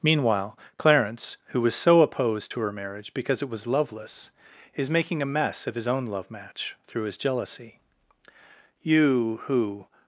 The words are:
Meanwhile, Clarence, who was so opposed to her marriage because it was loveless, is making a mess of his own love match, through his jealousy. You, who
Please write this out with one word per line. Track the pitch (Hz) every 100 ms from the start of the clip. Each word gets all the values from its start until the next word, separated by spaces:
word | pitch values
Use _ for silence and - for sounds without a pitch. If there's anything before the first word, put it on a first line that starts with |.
Meanwhile, | 156 156 120 101 101 - - -
Clarence, | 156 147 107 117 - - -
who | 127
was | 117
so | - - 170
opposed | 156 - 123 107 -
to | 123
her | 107
marriage | 104 98 101 104
because | - 123 131
it | 135
was | 113 120
loveless, | 135 143 107 107 - - _ - - -
is | - 135
making | 165 165 160
a | 139
mess | 147 131 - -
of |
his | 113 113
own | 131
love | 120 98 92
match, | 107 95 - - - -
through | 120
his | 107 -
jealousy. | 139 127 101 - 117 _ _ _ _ _ - - - - _ _
You, | 160 156 147 127 113 110
who | - 131 104 101 95 _